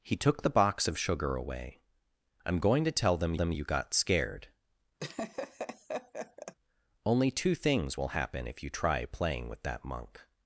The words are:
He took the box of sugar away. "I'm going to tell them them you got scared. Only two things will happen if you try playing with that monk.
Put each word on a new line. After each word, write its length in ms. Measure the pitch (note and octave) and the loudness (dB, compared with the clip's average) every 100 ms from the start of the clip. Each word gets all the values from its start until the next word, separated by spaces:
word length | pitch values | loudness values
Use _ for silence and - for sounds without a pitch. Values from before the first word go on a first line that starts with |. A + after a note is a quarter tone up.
He 140 | - A2 | -4 2
took 240 | C#3+ - | 2 2
the 80 | D3 | 4
box 380 | A#2 G2+ - - | 6 4 4 -2
of 100 | E2 | 0
sugar 380 | - E2 D2 | -2 0 0
away. 420 | C2 B1+ B1+ B1 - _ _ _ _ _ _ | -2 -4 -8 -8 -14 _ _ _ _ _ _
"I'm 140 | - F2 | -2 2
going 260 | G2+ C3+ | 4 4
to 60 | D#3+ | 2
tell 260 | - G#2 F2 | 2 2 2
them 180 | E2 | 2
them 180 | E2 E2+ | 0 0
you 120 | D2+ | 0
got 300 | C#2+ C#2 - | -2 -4 -2
scared. 540 | - - F2 - - - _ _ _ _ _ - - A3 - C#4 - - - _ B3+ - - - - - _ _ _ _ _ | -2 2 2 2 -6 -16 _ _ _ _ _ -10 -8 -8 -8 -10 -10 -10 -10 _ -8 -8 -12 -12 -12 -16 _ _ _ _ _
Only 260 | - A#2+ C3 | 0 2 2
two 240 | - F#3 | 2 0
things 420 | E3+ D3+ C3 C#2 | 2 2 2 2
will 140 | C2+ C#2 | -2 -2
happen 380 | D#2 C2 C#2 A#1+ | -2 -2 -4 -8
if 160 | - | -8
you 80 | C#2 | -8
try 340 | - E2+ C#2 | 0 2 2
playing 440 | A#1+ - E2+ B1 A#1+ | -2 -2 -2 0 -6
with 140 | A1+ | -6
that 220 | C2 A#1 | -6 -6
monk. 420 | C2 B1 A1+ - - _ | -6 -8 -10 -20 -20 _